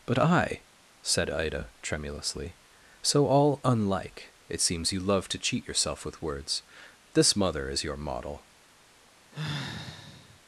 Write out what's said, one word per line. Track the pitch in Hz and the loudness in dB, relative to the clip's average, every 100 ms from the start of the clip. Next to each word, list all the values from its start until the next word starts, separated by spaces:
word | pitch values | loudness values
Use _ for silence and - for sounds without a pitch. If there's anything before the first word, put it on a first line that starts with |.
'But | - 120 | 0 4
I,' | 160 170 90 - - _ _ _ | 6 6 2 -4 -12 _ _ _
Said | - - 85 | -2 0 2
Ida, | 73 78 71 71 - | 0 0 -2 -6 -10
tremulously, | - 80 73 73 - - 76 - - - - - | -6 -6 -6 -6 -6 -6 -10 -12 -20 -20 -20 -4
'so | - 143 143 | 2 2 4
all | 139 147 135 | 6 4 4
unlike | 131 117 101 92 - - - _ - | 2 2 2 0 -4 -14 -20 _ -8
It | 85 | -2
seems | - 87 80 | 0 0 -2
you | 95 | -2
love | 92 98 - | 2 0 0
to | - | -4
cheat | - 85 - | -2 -4 -2
yourself | - - 73 | -2 -2 -4
with | 76 - | -8 -6
words: | 80 69 73 - - - - - _ | -6 -6 -4 -6 -6 -20 -20 -20 _
This | 160 156 | 4 4
mother | 104 92 76 67 | 4 2 0 -4
is | 69 | -4
your | 80 69 | -4 -6
model. | 73 62 73 73 - - _ _ _ _ - - - - 151 143 135 - - - - - - - | -6 -6 -8 -12 -16 -20 _ _ _ _ -20 -20 -16 -10 -6 -6 -8 -10 -14 -16 -20 -20 -20 -20